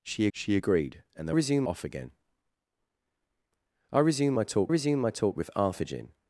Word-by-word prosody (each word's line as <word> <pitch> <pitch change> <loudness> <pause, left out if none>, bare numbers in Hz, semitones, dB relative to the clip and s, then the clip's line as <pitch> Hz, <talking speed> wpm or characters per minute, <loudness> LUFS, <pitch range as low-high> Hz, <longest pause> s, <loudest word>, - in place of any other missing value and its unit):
she 110 -1 0
she 100 0 -1
agreed, 75 -8 0
and 80 0 -8
they - - -3
resumed 140 -4 +2
off - - -5
again. 65 -2 -10 1.8
I 140 - +4
resumed 145 -3 +3
my 110 - +1
talk 105 +6 0
resumed 145 -4 +1
my 115 -2 +1
talk 105 -5 -1
with 85 - -6
Arthurjean. 95 -10 -3
110 Hz, 160 wpm, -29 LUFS, 95-140 Hz, 1.8 s, I